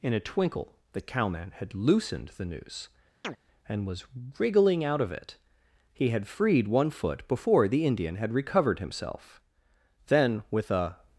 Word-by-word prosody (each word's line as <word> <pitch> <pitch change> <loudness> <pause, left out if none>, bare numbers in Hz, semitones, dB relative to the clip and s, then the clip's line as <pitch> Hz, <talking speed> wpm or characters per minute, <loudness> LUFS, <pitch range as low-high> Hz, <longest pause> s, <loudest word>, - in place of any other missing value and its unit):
In 125 -4 -1
a 110 - +1
twinkle 185 - -3 0.2
the - - -6
cowman 90 -2 -3
had 100 +1 -11
loosened 180 - +1
the 100 - -10
noose, 85 -3 -10 0.8
and 105 -1 -4
was 95 +1 -8 0.3
wriggling 200 -7 +5
out 145 -1 0
of 100 -8 -2
it. - - -12 0.6
He 130 - 0
had 110 -3 -2
freed 200 - +3
one 135 +8 +3
foot - - -5
before 100 - +4
the 150 +4 +2
Indian 90 - -1
had 110 +1 -4
recovered 135 +2 +2
himself. - - -10 0.7
Then 125 -7 +4
with 110 -1 -2
a 90 -2 -1
115 Hz, 155 wpm, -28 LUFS, 95-145 Hz, 0.8 s, wriggling